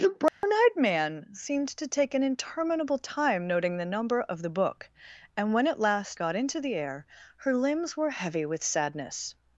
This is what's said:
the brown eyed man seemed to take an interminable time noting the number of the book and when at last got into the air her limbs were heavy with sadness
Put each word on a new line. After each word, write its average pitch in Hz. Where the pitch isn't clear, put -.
the 381
brown 392
eyed 440
man 156
seemed 285
to 302
take 285
an 269
interminable 302
time 254
noting 175
the 175
number 226
of 165
the 170
book 165
and 214
when 247
at 320
last 208
got 170
into 277
the 262
air 143
her 262
limbs 302
were 302
heavy 165
with 160
sadness 147